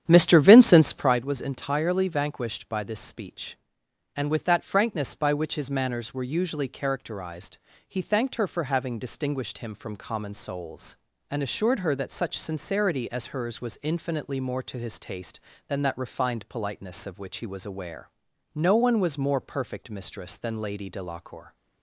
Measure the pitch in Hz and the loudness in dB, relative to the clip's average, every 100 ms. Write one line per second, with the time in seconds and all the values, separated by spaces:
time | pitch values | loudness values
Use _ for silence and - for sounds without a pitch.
0 | - 170 - 165 143 240 - 165 156 - | 8 8 10 8 12 12 12 8 8 2
1 | 139 123 131 135 139 135 - 147 165 180 | 2 2 0 -4 -4 -8 -4 -2 0 0
2 | 190 156 147 - 117 - - 107 104 107 | 0 0 -4 -4 -6 -6 -6 -6 -4 -8
3 | - - 98 - - - _ _ _ _ | -10 -12 -12 -12 -14 -16 _ _ _ _
4 | _ - 143 151 - 170 - 196 226 180 | _ -6 -2 0 2 0 2 0 2 -2
5 | 131 - 147 147 156 - 131 139 131 120 | -6 -2 0 0 -2 -4 -2 -2 -2 -4
6 | 113 131 127 160 180 147 135 - 139 135 | -6 -6 -2 -2 -2 -2 -6 -2 -4 -4
7 | - 101 90 85 - - _ - _ 190 | -6 -8 -8 -12 -14 -20 _ -20 _ -8
8 | - 214 262 - 196 180 135 135 127 117 | -2 0 0 -2 -2 -2 -2 -2 -2 -6
9 | 123 - 143 135 120 - 113 101 113 104 | -8 -4 -4 -2 -6 -8 -10 -10 -10 -10
10 | - 110 104 101 - 92 82 78 - - | -6 -6 -6 -10 -10 -8 -10 -12 -18 -20
11 | _ _ _ 147 135 - 220 247 175 135 | _ _ _ -4 -4 -2 0 0 -2 -2
12 | 127 - 170 - - 156 - 202 208 143 | -4 -4 -4 -4 -6 -6 -2 0 0 -2
13 | 117 123 - 139 120 - 120 - 147 170 | -4 -6 -6 -6 -6 -6 -10 -6 -4 -4
14 | - 160 - 135 131 127 - 123 117 - | -4 -6 -4 -4 -4 -4 -6 -8 -8 -8
15 | - 95 90 - - - _ 143 143 127 | -8 -8 -8 -16 -20 -20 _ -2 -2 -2
16 | 127 - 127 117 - 120 104 104 95 - | -8 -2 -2 -2 -6 -6 -6 -6 -12 -10
17 | 101 95 95 - 107 95 104 95 90 73 | -12 -10 -10 -8 -8 -8 -8 -8 -8 -10
18 | - _ _ _ _ 147 165 220 247 226 | -16 _ _ _ _ -2 2 4 4 2
19 | 180 143 139 139 - 143 123 104 - 104 | 0 0 0 0 -2 -6 -4 -8 -8 -10
20 | - - 90 - 117 110 107 101 98 98 | -10 -10 -12 -8 -6 -4 -4 -6 -8 -8
21 | 90 85 - 85 80 _ _ _ | -8 -10 -12 -16 -18 _ _ _